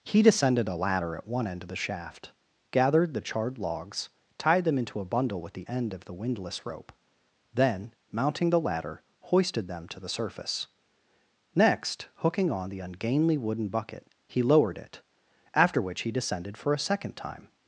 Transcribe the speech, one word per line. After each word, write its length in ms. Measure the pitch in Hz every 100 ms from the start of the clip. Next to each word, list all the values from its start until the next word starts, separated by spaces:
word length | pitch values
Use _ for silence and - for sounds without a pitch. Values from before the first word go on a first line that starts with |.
He 180 | - 208
descended 460 | 220 - 135 123 101
a 80 |
ladder 400 | 87 95 95 85
at 120 | 80 -
one 200 | 123 110
end 160 | 90
of 60 | 90
the 60 |
shaft, 560 | 92 - 95 82 - - _ _ _ _
gathered 420 | 127 131 156 170
the 80 | 123
charred 360 | - 113 113 131
logs, 520 | 90 80 90 - - _ _ -
tied 280 | 156 180
them 120 | 170 139
into 220 | 117 107
a 60 |
bundle 360 | 92 117 131 98
with 120 | 95
the 140 | - -
end 260 | 123 117
of 120 | 92
the 80 | -
windlass 520 | 92 117 110 90 -
rope, 280 | - 80 - _ _ _ _ _ _
then, 400 | 113 131 95 110 _ _
mounting 400 | 110 139 147 170
the 100 | 170
ladder, 420 | 139 82 78 78 _ _
hoisted 440 | - 180 185 120 92
them 220 | 87 82
to 120 | -
the 80 | 92
surface. 580 | - 107 - - - - _ _ _ _ _ _ _ _
Next, 520 | - 208 107 - - - _
hooking 340 | 165 - 185
on 180 | 98 92
the 120 | 98
ungainly 560 | 90 92 113 139 165 151
wooden 320 | 110 110 104
bucket, 380 | 110 107 - _ _ _
he 160 | 127
lowered 360 | 120 156 107 82
it, 220 | - - _ _ _ _ _
after 260 | 147 170 -
which 220 | 92 90
he 80 | 117
descended 460 | 120 - 87 92 104
for 160 | 143
a 60 | 147
second 380 | - 202 - -
time. 320 | - - - _